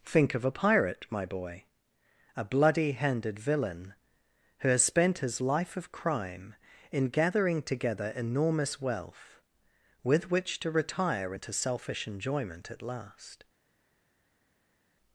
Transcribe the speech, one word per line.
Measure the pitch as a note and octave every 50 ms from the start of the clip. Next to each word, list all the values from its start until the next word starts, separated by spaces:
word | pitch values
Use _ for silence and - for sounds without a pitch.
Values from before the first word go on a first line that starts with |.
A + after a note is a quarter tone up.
| _
Think | - - E3 D3 C3+ -
of | B2 A#2
a | C3
pirate, | C3+ - - G3+ A3 F#3+ G#2+ F2+ G2 - - -
my | A2 G#2 F#2+
boy, | F#2 G2 F#2 F2+ F2 F2 F2 - _ _ _ _ _ _ _ _ _ _ _ _ _ _
a | B2+ A2+
bloody | G2+ C3 C3+ D3 D#3 D3 E3 D#3+ D3
handed | C3 A#2 D3 C#3+ C3 A#2 G#2+ A2+ G2+ G#2+
villain, | A2 C#3 D3+ D3+ A#2+ G2 E2+ E2+ F#2 G2 - _ _ _ _ _ _ _ _ _ _ _ _ _
who | - C3+
has | B2+ B2 -
spent | - - E3+ E3+ F#3 F3+ -
his | C#3 B2 - -
life | B2+ C3 C#3 D#3+ F3 - -
of | F#3 - -
crime | - - - E3+ D3+ A#2+ G2 F#2 F2+ F#2 F#2+ G#2 G#2 _ _ - - - - -
in | - C#3+ C3+ B2
gathering | - D#3 D#3+ F3+ F3 G#3+ G3 F3+ E3+ D3+
together | C3+ - C3+ A#2+ - A#2+ G#2+ G2+ G#2 G#2+ -
enormous | B2+ A#2+ A#2 A#2+ C#3 D#3 E3 D#3+ D#3 D3 - - -
wealth, | C3+ C3 A#2 F#2+ E2+ F2 - - - - - - _ _ _ _ _ _ _ _ _ _ _ _
with | - B2 C#3+ E3+ F3 F#3
which | F3+ F#3 F3+ - - -
to | - E3
retire | D#3+ D#3+ D#3 - - - F#3 F3 B2 G2+ F#2+ F#2
into | F#2+ F#2 - -
selfish | G#2 - - C3 B2 A#2 - - A2+ - -
enjoyment | A2+ G#2 G2 G2+ C3 C#3 D3 B2 F#2 E2 E2+ - -
at | A#2 -
last. | - A#2+ B2+ A#2+ G2+ G#2 - - - - - _ - _ _ _ _ _ _ _ _ _ _ _ _ _ _ _ _ _ _ _ _ _ _ _ _ _ _ _ _ _ _ _ _ _